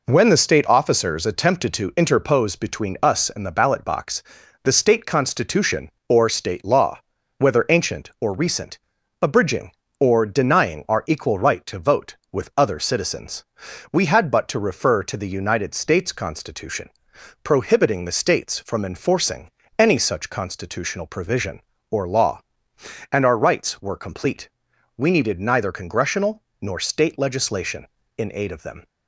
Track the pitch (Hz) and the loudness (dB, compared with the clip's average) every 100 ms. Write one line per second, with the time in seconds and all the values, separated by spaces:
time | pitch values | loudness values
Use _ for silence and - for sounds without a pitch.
0 | - 143 226 165 - 151 - 120 - - | 4 4 6 4 6 4 6 4 4 -2
1 | 95 80 101 95 170 185 110 - 95 - | 0 -2 -4 0 0 0 -4 -4 -4 0
2 | 170 117 - 143 107 - 107 - 104 92 | 2 2 2 0 0 -4 -8 -4 -6 0
3 | 147 107 - - 95 85 131 123 - 82 | 2 2 -2 -4 -6 2 2 2 -2 -6
4 | - - _ - _ _ 131 131 - 226 | -6 -12 _ -20 _ _ 0 2 4 2
5 | - 156 131 - 120 202 - 73 71 _ | 2 -2 -2 -4 -2 0 0 -2 -8 _
6 | _ 117 113 - 101 90 95 131 95 - | _ 4 4 0 -4 -6 2 2 2 -2
7 | _ _ _ _ 135 117 - 170 - 80 | _ _ _ _ 4 4 4 2 2 -8
8 | - _ 113 92 87 - - - _ _ | -12 _ -6 -2 -4 -4 -8 -16 _ _
9 | _ _ 160 226 180 113 52 _ _ _ | _ _ 2 2 2 -2 -6 _ _ _
10 | 131 117 110 135 127 175 113 76 - 110 | 4 4 2 0 4 2 2 -4 -2 -2
11 | - 156 135 98 120 90 - 98 85 135 | 0 -2 0 2 2 0 -6 -4 0 0
12 | - - _ 92 - - 131 78 - 120 | -2 -20 _ -8 -4 0 0 0 -2 -2
13 | - - - - _ _ - - - 160 | -4 -8 -12 -16 _ _ -20 -20 -2 0
14 | 175 214 170 113 - 117 101 - 135 110 | 4 2 4 0 0 -6 -6 0 2 2
15 | 92 110 98 95 98 113 98 - - 170 | -2 -8 -6 -4 -2 -2 -2 -6 0 0
16 | 190 - 90 - - - - - - _ | 0 -8 -8 -8 -14 -14 -10 -12 -12 _
17 | _ - - _ - 143 - 226 156 95 | _ -20 -20 _ 0 0 4 2 2 0
18 | 87 - - 156 - - - 113 95 92 | -4 -4 0 0 -2 -12 -6 -4 -4 -4
19 | - 180 - 76 - _ _ - 226 143 | 0 0 0 -6 -12 _ _ 2 2 4
20 | - 87 - - 92 - 90 - 85 90 | 0 -6 -8 -8 -8 -10 -12 -8 -8 -8
21 | 80 - 85 123 101 - _ _ _ 107 | -10 -10 -4 -2 -2 -10 _ _ _ -4
22 | 90 107 95 - _ _ _ _ - - | 0 2 2 0 _ _ _ _ -20 -20
23 | - 139 127 117 151 147 - - 98 92 | -2 2 4 4 2 0 -4 -8 -8 -8
24 | - 87 143 - - _ _ _ _ - | -10 -4 -4 -4 -14 _ _ _ _ -4
25 | 147 180 110 90 104 127 98 - 87 107 | 0 2 0 -2 0 0 0 -6 -4 -2
26 | 143 196 202 214 _ _ 101 87 - - | 0 0 -2 -4 _ _ -8 -6 -6 0
27 | 160 - 139 127 - 101 85 78 - _ | 0 0 -4 -2 -4 -4 -6 -10 -14 _
28 | _ - 107 95 101 90 - - _ _ | _ -8 -8 -6 -6 -8 -12 -16 _ _